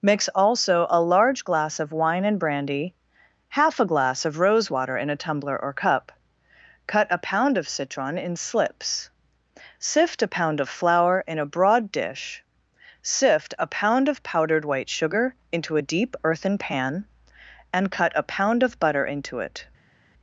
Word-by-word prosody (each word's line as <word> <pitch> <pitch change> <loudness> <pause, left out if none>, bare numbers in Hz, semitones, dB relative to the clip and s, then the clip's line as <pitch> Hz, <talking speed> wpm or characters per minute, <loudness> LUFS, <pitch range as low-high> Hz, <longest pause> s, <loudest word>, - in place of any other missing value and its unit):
Mix 205 0 +4
also 195 -3 +3
a 170 - +4
large 200 +10 +4
glass 155 -4 -1
of 155 -1 -4
wine 160 +4 0
and 210 -1 +1
brandy, 145 +1 -3 0.5
half 300 +1 +2
a 245 - +5
glass 135 -6 0
of 160 0 -3
rose 205 +3 +4
water 130 -3 -2
in 145 - -3
a - - -2
tumbler 145 -3 -4
or 140 - -5
cup. - - 0 0.8
Cut 210 0 +3
a 175 - +2
pound 260 - +1
of 155 -6 -2
citron 135 +3 -5
in 175 -1 -5
slips; 170 - -2 0.7
sift 315 -5 +1
a - - +1
pound 160 -5 -1
of 140 - -2
flour 175 +2 +3
in 160 - -6
a 150 - -1
broad 200 +8 +3
dish, - - -6 0.6
sift - - +2
a - - -1
pound 245 +7 +2
of 290 - -4
powdered 160 -2 +1
white 135 -3 -3
sugar 225 +11 0 0.2
into 160 -2 -2
a 145 -2 0
deep 230 +11 -1
earthen 180 +5 0
pan, 140 +6 -4 0.7
and 185 +1 +1
cut 170 -3 +1
a 150 - +1
pound 225 +6 +1
of 245 -2 -1
butter 150 -3 +2
into 140 0 -7
it. - - -9
170 Hz, 165 wpm, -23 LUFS, 150-205 Hz, 0.8 s, a